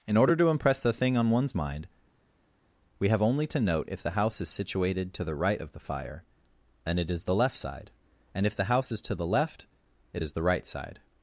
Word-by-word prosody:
In 105 0 +3
order 165 +9 +7
to 170 0 +5
impress 140 -4 +3
the 120 -3 +2
thing 130 +2 +1
on 115 -1 +3
one's 125 +4 +2
mind, 75 -2 -4 1.1
we 100 - +2
have 110 -1 +3
only 135 +8 +2
to 150 -2 -1
note 85 -7 +1
if - - -8
the - - -2
house 105 +2 +2
is 85 - -3
situated 95 0 -1
to 90 - -5
the 80 -1 -4
right - - 0
of - - -11
the - - -14
fire, - - -8 0.6
and 85 +1 0
it 85 - -1
is 85 -1 -2
the 90 - 0
left 125 +5 +2
side, - - -6 0.4
and 95 +2 0
if 105 0 0
the 95 - 0
house 125 +3 +2
is 110 -2 0
to 105 - -2
the 85 -2 -4
left - - 0 0.5
it 85 - -4
is 80 -2 -5
the 80 - -3
right 90 +1 +1
side. - - -9
105 Hz, 235 wpm, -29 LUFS, 90-120 Hz, 1.1 s, order